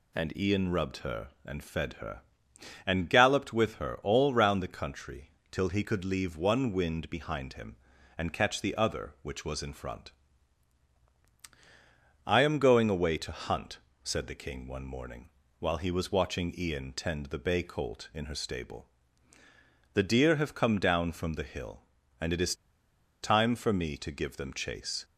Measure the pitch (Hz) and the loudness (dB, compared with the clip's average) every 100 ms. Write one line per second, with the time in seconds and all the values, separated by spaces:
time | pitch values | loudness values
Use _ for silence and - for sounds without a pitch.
0 | _ - 82 - 98 98 92 87 71 - | _ -4 -4 -2 2 2 2 0 -2 -4
1 | 67 57 53 _ - 71 - 87 69 - | -8 -8 -10 _ -12 -12 -6 -4 -4 -6
2 | 55 50 _ _ _ _ - - - 92 | -12 -12 _ _ _ _ -20 -8 0 0
3 | 85 123 127 139 - 110 110 - 67 60 | 6 8 8 6 0 0 0 0 -8 -4
4 | 95 117 143 120 104 98 90 - 78 - | 2 4 4 4 4 4 -2 -6 -8 -8
5 | - 65 69 _ _ - 92 101 101 104 | -14 -14 -16 _ _ -2 0 -2 -2 -4
6 | 92 95 92 78 92 120 131 92 85 82 | -2 -2 -2 0 0 2 0 0 0 -2
7 | - 82 - 76 65 - 57 57 _ _ | -6 -10 -6 -6 -6 -12 -16 -18 _ _
8 | - - 82 - 104 - 101 - 110 69 | -16 -6 -6 0 0 0 -4 0 0 -2
9 | 50 - 71 - 76 76 71 - 65 53 | -10 -12 -10 -8 -6 -6 -8 -8 -10 -10
10 | - _ _ _ _ _ _ _ _ _ | -16 _ _ _ _ _ _ _ _ _
11 | _ _ _ _ - _ - - _ _ | _ _ _ _ -20 _ -20 -20 _ _
12 | _ _ - 110 147 151 131 120 110 92 | _ _ 4 6 6 6 8 8 6 4
13 | 85 78 - - - 87 - - _ _ | 2 0 -4 -10 -2 -2 -4 -16 _ _
14 | - 82 64 69 - 65 64 65 67 65 | -6 -4 -4 -10 -10 -10 -10 -10 -8 -10
15 | 62 60 - _ _ _ 82 80 90 87 | -10 -14 -18 _ _ _ -2 0 0 -2
16 | 87 95 87 - 87 85 87 71 67 - | 0 0 2 0 -4 -2 -4 -4 -6 -6
17 | 90 76 71 78 92 90 87 - 64 57 | -4 -4 -6 -4 0 0 -2 -6 -6 -8
18 | - 78 73 69 - 64 60 60 - _ | -12 -10 -8 -8 -6 -8 -8 -14 -18 _
19 | _ _ _ - - - _ _ _ 104 | _ _ _ -20 -20 -20 _ _ _ 0
20 | 95 117 156 147 147 - 123 104 92 87 | 4 6 6 4 0 0 2 4 4 4
21 | 85 - 82 76 76 - 57 52 _ _ | 0 -4 -4 -4 -6 -8 -10 -12 _ _
22 | _ _ 82 85 90 - _ _ _ _ | _ _ -2 0 0 -2 _ _ _ _
23 | _ _ - 107 113 117 117 95 80 71 | _ _ 2 4 4 2 0 2 0 -4
24 | - 73 76 - 67 - - 55 - - | -8 -4 -6 -4 -8 -6 -8 -8 -8 -10
25 | - | -10